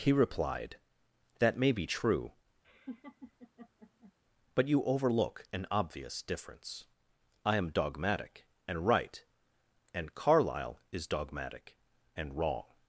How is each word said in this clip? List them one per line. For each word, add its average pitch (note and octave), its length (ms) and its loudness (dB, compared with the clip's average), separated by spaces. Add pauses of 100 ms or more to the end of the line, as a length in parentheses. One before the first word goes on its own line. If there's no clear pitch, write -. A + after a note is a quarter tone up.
He C#3 120 4
replied, D2 640 0 (580)
"That A#2 220 4
may C3+ 120 4
be G2 140 0
true; D2+ 480 0 (2250)
but C3 140 2
you C#3+ 160 4
overlook B2+ 680 0
an F#2 200 -6
obvious D#2 500 -2
difference. - 640 -10 (580)
I G#2+ 140 2
am F2 140 0
dogmatic D#2+ 760 -2 (220)
and F2 180 -4
right, G2+ 400 0 (680)
and D#2+ 220 -8
Carlyle C#2+ 680 2 (120)
is E2 160 -8
dogmatic C#2 680 -6 (400)
and C#2+ 220 -6
wrong." D2 380 -4 (140)